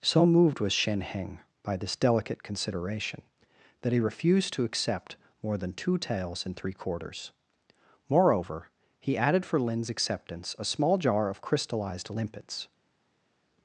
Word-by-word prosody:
So 165 +1 +7
moved 170 -5 +7
was 100 -2 +1
Shen 105 0 +2
Heng 95 0 -7 0.2
by 100 - -3
this 95 0 -4
delicate 115 -4 +2
consideration 100 0 -4 0.6
that 120 - -1
he 120 - +4
refused 170 - +2
to 130 - 0
accept 115 - -2 0.3
more 105 -1 -1
than 90 -2 -6
two 180 - 0
taels 90 - -4
and 90 -1 -6
three 95 0 -6
quarters. 85 -3 -7 0.8
Moreover, - - +3 0.3
he 135 - -1
added 185 0 +3
for 155 - +1
Lin's 115 -1 -1
acceptance 90 -6 -3
a 105 - -6
small 150 - +3
jar 105 - +2
of 95 - -8
crystallized 105 - -2
limpets. 110 0 -6
110 Hz, 145 wpm, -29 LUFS, 95-135 Hz, 0.8 s, So